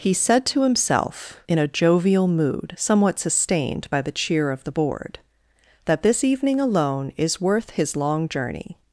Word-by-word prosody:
He 195 - +1
said 230 +8 +3
to 280 -2 +2
himself, 255 -3 0
in 170 -2 +1
a 150 - +1
jovial 180 +5 +3
mood 160 -1 -2
somewhat 200 -1 +2
sustained 165 -3 0
by 140 -1 0
the 150 - -7
cheer 155 -3 -1
of 135 0 -7
the 150 - -8
board, 150 -1 -4 0.7
that 160 -2 0
this 225 +5 +3
evening 270 0 +1
alone 140 - -1
is 160 +4 -1
worth 205 +5 0
his 155 -3 -3
long 155 +2 -2
journey. 140 -6 -7
170 Hz, 170 wpm, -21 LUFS, 150-205 Hz, 0.7 s, said